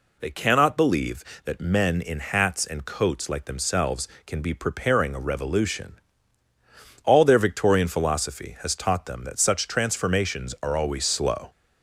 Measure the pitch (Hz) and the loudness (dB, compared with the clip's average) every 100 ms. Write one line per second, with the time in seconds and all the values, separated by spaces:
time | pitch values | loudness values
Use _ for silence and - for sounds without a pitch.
0 | _ _ 80 - 117 123 151 165 156 82 | _ _ -10 -4 2 4 4 4 2 2
1 | 62 58 - - - 71 85 101 95 85 | -2 -6 -14 -12 -8 -6 0 2 2 0
2 | 82 78 - 101 98 - - 76 69 - | -2 -6 -2 0 0 -2 -6 -8 -10 0
3 | 101 71 - 73 - 67 - 95 73 64 | 0 0 -6 -6 -6 -6 -2 0 0 -2
4 | - - - 76 82 85 78 - 127 123 | -8 -12 -8 -4 -4 -2 -4 -2 0 2
5 | 73 67 67 69 67 95 107 - - - | 0 -2 -4 -4 0 0 0 -4 -10 -18
6 | _ _ _ _ _ _ _ - - - | _ _ _ _ _ _ _ -20 -20 -6
7 | - 139 147 123 104 - 104 98 85 85 | 4 6 8 6 4 2 4 4 2 0
8 | 80 76 - - - - - - - 90 | 0 0 -4 -8 -16 -10 -8 -4 -2 -2
9 | - 60 62 - - 98 - - 113 - | -4 -10 -10 -2 0 0 -2 -2 -2 -2
10 | 95 95 92 - 64 - 71 78 73 69 | 0 0 0 -4 -8 -6 -2 0 -2 -2
11 | - - 69 58 - _ _ _ | -4 0 -2 -2 -8 _ _ _